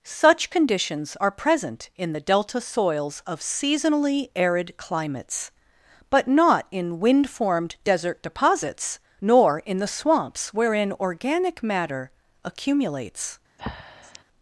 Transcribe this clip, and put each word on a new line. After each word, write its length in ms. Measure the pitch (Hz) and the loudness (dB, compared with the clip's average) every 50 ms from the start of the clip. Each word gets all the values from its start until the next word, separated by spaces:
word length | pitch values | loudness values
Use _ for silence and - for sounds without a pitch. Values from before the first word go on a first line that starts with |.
| _ | _
Such 460 | - - - - 311 339 330 - | -16 -4 4 6 6 6 6 0
conditions 680 | - - 359 311 247 208 180 - - 160 147 151 - - | -2 2 2 2 2 2 -2 -2 -4 -6 -8 -8 -10 -6
are 140 | - 196 202 | -2 -2 -2
present 560 | 196 - - 294 330 285 202 135 113 - - - _ | -2 -2 0 0 0 0 0 -8 -10 -12 -16 -20 _
in 160 | - 185 170 | -8 -6 -6
the 100 | 151 151 | -6 -6
delta 400 | - - 196 202 208 - - 247 | 0 2 2 2 2 0 -6 -8
soils 640 | 240 - - 233 202 175 151 147 147 147 - - _ - | -8 -4 -2 0 0 0 0 -2 -4 -6 -8 -12 _ -10
of 120 | 170 156 | -10 -8
seasonally 920 | - - - - - 285 302 294 302 320 302 294 285 285 277 285 262 - _ | -8 -8 -6 -4 -2 -2 0 2 2 2 2 2 2 0 0 -2 -4 -4 _
arid 420 | 180 180 180 175 175 175 175 - | 0 0 2 2 0 -4 -6 -12
climates, 760 | - - - 180 160 156 151 135 123 - _ - - - - _ _ _ _ _ _ _ _ _ _ _ _ | -18 -10 -6 -6 -4 -4 -4 -6 -8 -8 _ -10 -10 -10 -12 _ _ _ _ _ _ _ _ _ _ _ _
but 160 | 269 269 - | 2 2 2
not 400 | 247 269 302 339 330 220 156 - _ | 4 4 6 6 6 4 2 0 _
in 260 | - 190 175 175 170 165 | -6 -6 -6 -6 -4 0
wind 320 | 196 233 269 277 285 - | 2 4 4 4 2 0
formed 460 | - - 240 196 175 170 170 165 - _ _ | -2 -4 0 0 0 0 -2 -4 -8 _ _
desert 360 | 208 190 170 170 175 - _ - | 0 0 2 0 -6 -6 _ -12
deposits, 760 | 160 _ - 269 320 392 311 165 139 - - - - - - _ _ _ _ | -12 _ 2 2 2 2 2 -2 -6 -6 -8 -10 -10 -10 -12 _ _ _ _
nor 380 | 196 208 240 254 220 156 143 - | 2 4 6 6 6 6 2 0
in 180 | _ 220 190 190 | _ -4 -4 -4
the 80 | 202 | -4
swamps 680 | 190 - - - 294 320 247 156 123 - - - - | -4 -6 -4 2 2 2 2 2 -4 -8 -10 -12 -6
wherein 420 | - 214 233 233 214 208 208 196 185 | -2 -2 0 0 2 0 0 -2 -2
organic 680 | - 190 185 175 165 - 262 311 349 370 359 339 - | -4 -4 -4 -4 -4 -4 -2 0 0 0 -2 -2 -4
matter 480 | - 220 202 180 170 160 135 131 131 - _ _ _ _ _ _ _ | -4 -2 -2 -2 -2 -4 -6 -8 -8 -12 _ _ _ _ _ _ _
accumulates. 920 | - _ - - 277 285 285 262 175 143 135 120 95 _ - - - - _ _ _ _ _ - - - - - - - - - - _ - _ _ _ _ | -12 _ -6 -2 0 2 2 0 0 -2 -6 -8 -10 _ -12 -12 -12 -12 _ _ _ _ _ -12 -12 -12 -12 -18 -20 -20 -20 -20 -20 _ -20 _ _ _ _